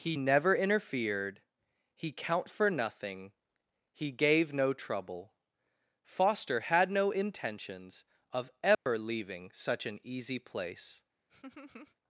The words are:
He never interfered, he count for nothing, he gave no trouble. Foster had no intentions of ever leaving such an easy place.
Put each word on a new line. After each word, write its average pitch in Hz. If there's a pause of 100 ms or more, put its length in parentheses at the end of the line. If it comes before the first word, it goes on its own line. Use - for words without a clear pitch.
He 165
never 143
interfered, 113 (520)
he 156
count -
for 208
nothing, 101 (580)
he 147
gave 151
no 135
trouble. 95 (680)
Foster 185
had 180
no 196
intentions 107 (260)
of 127 (140)
ever 175
leaving 101
such -
an 104
easy 127
place. - (1080)